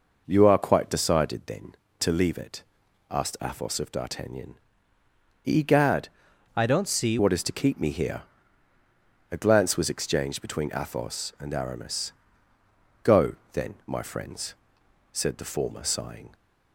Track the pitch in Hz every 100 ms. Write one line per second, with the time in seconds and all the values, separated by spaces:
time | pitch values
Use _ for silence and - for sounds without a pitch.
0 | _ _ - 98 104 95 - 95 - 80
1 | - 82 71 58 - 52 - - _ _
2 | - 85 90 76 - - _ _ _ _
3 | _ 71 67 - 65 65 62 - - -
4 | 64 - - 64 - - _ _ _ _
5 | _ _ _ _ 127 143 147 143 143 85
6 | - _ _ _ _ - 117 151 196 -
7 | 120 113 101 90 - - 139 - 78 69
8 | 71 - - _ _ _ _ _ _ _
9 | _ _ _ 85 104 107 92 - 78 -
10 | - 78 69 69 - - 73 - 71 64
11 | 58 - - _ 71 73 64 60 57 -
12 | - _ _ _ _ _ _ _ _ _
13 | - 101 64 - _ - 64 - - 64
14 | 55 55 50 - - - _ _ _ _
15 | _ - 78 60 - 73 62 55 - -
16 | 58 57 60 - _ _ _